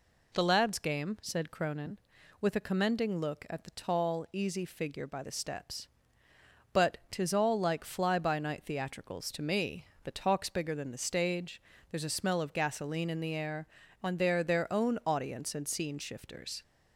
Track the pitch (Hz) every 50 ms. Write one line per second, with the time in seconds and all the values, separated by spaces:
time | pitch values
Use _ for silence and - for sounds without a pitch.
0 | _ _ _ _ _ _ - - 175 175 180 202 226 233 185 - - 156 147 147
1 | 143 175 214 - - - - - - - - - 165 156 147 151 147 165 202 -
2 | _ _ _ - - - - _ - 202 - 208 - - 190 185 196 220 233 226
3 | 233 214 190 170 156 151 147 - - - 165 160 _ - _ - - - 175 170
4 | 170 170 165 165 160 - - 196 196 196 170 190 185 - - - 165 151 143 -
5 | 143 139 - 139 143 - - - - - 143 - - - - - - _ _ _
6 | _ _ _ _ _ _ - - - - - - _ _ _ 190 175 - - -
7 | - _ - - 185 165 196 202 214 226 226 208 185 170 165 151 - - - -
8 | 185 180 185 180 165 165 151 151 147 151 147 - - - 151 139 135 135 - -
9 | - - - 87 - - - - 151 151 185 208 175 104 76 175 - - _ -
10 | - 139 - - - 190 196 190 - - _ 185 160 160 156 147 143 135 120 120
11 | - - - 175 175 180 180 175 175 175 - - _ - - - - _ - 160
12 | 151 156 - - - 190 180 175 156 147 - 165 156 147 139 - 147 143 156 160
13 | 170 170 160 160 160 160 160 156 156 151 156 156 160 _ - - - - - _
14 | - 180 180 170 180 180 175 175 170 170 170 170 165 - - 208 226 240 240 -
15 | - 160 156 143 131 139 123 123 147 - - 151 147 - - - 165 147 143 143
16 | - - 117 - - - - - - - - - - _ _ _ _ _ _